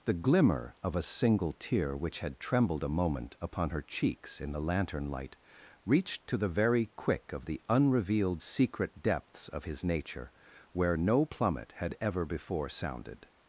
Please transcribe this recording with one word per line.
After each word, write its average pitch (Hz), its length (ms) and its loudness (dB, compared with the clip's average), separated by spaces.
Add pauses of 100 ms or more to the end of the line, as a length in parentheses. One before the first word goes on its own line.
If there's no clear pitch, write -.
The 110 80 2
glimmer 87 680 4
of 90 140 -2
a 87 80 0
single 98 500 2
tear 76 420 -2
which 80 240 -4
had 69 200 -6
trembled 87 440 2
a 71 60 -2
moment 76 500 0
upon 85 300 -2
her 76 140 -2
cheeks - 580 -4
in 73 100 -4
the 73 80 -4
lantern 80 500 -2
light 67 280 -8 (480)
reached 151 420 0
to 120 100 0
the 98 120 0
very 113 460 2
quick - 380 -2
of 67 120 -8
the 80 240 -6
unrevealed 107 720 4
secret - 640 0
depths - 460 -2
of - 160 -8
his 76 180 -6
nature, 78 480 -2 (420)
where 87 240 2
no 110 280 4
plummet 87 540 -2
had 87 240 -4
ever 92 240 -2
before 78 460 -4
sounded. 58 600 -8 (200)